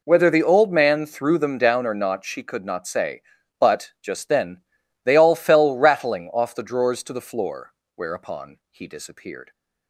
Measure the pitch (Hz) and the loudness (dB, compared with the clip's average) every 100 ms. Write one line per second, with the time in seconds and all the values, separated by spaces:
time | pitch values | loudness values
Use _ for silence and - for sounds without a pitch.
0 | - 170 175 160 156 190 214 170 147 151 | 4 4 4 4 4 4 4 2 2 2
1 | 151 - 139 170 147 131 117 123 123 104 | -4 -6 -2 0 -2 0 0 2 -4 -4
2 | 98 95 - - - 120 95 90 - 123 | -4 -4 -8 -14 -10 -10 -8 -8 -6 -6
3 | 80 64 _ _ _ _ 120 107 - _ | -6 -8 _ _ _ _ 2 2 -4 _
4 | - 92 - 143 90 85 _ _ _ _ | -10 -10 -2 -2 -2 -12 _ _ _ _
5 | 123 147 165 165 - 156 151 127 151 139 | 2 4 4 2 4 4 4 4 4 4
6 | 127 95 85 117 120 - 107 123 123 123 | -4 -6 -6 -4 -4 -6 -8 -2 -2 -4
7 | - 127 - 120 90 67 62 _ _ - | -8 -12 -10 -6 -6 -8 -16 _ _ -10
8 | 85 90 - 78 71 69 _ _ 87 73 | -8 -8 -10 -12 -12 -20 _ _ -16 -14
9 | - - 92 65 65 _ _ _ | -18 -18 -16 -16 -18 _ _ _